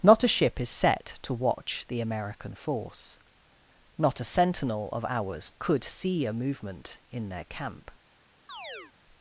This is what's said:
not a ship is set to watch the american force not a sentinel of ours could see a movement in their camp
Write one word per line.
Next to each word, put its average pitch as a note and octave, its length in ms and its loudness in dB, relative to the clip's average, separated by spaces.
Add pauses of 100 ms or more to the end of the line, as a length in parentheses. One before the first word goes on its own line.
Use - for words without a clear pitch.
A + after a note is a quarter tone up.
not G#3+ 200 10
a B3 40 4
ship - 320 2
is B2 100 -2
set - 520 2
to - 120 -4
watch - 540 -2
the A#2+ 140 -4
american G#2+ 540 -6
force - 640 -6 (800)
not D3 220 2
a - 40 -2
sentinel C3+ 680 2
of A#2 160 -4
ours G2 500 -2
could D3 240 0
see F#3 420 0
a A2 80 -2
movement A#2 680 -6 (120)
in A2+ 200 -8
their F#2 160 -10
camp - 440 -12 (1300)